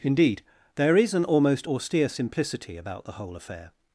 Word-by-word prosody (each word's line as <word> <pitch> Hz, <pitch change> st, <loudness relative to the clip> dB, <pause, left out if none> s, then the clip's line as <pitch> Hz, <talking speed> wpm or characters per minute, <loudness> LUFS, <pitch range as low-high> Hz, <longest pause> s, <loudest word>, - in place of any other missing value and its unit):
Indeed, 135 Hz, -, +2 dB, 0.3 s
there 150 Hz, +4 st, +3 dB
is 215 Hz, 0 st, +3 dB
an 175 Hz, -1 st, +1 dB
almost 145 Hz, -2 st, +2 dB
austere 145 Hz, 0 st, -2 dB
simplicity 135 Hz, -, -6 dB
about 90 Hz, +2 st, -13 dB
the -, -, -14 dB
whole 100 Hz, -4 st, -13 dB
affair. 85 Hz, -1 st, -16 dB
140 Hz, 165 wpm, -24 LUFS, 100-160 Hz, 0.3 s, there